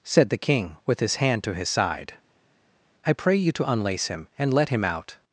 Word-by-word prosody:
said - - +5
the - - 0
King, 100 - 0
with 125 - +1
his 110 -3 +1
hand 130 -6 +1
to 105 - -3
his 90 -1 -3
side. - - -1 0.9
"I 155 - +5
pray 185 +5 +2
you 180 -4 +2
to 135 - -2
unlace 100 -7 0
him 80 -2 -9
and 140 -1 0
let 145 +2 +3
him 115 -6 0
out! 85 -3 -4
115 Hz, 215 wpm, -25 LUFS, 95-140 Hz, 0.9 s, said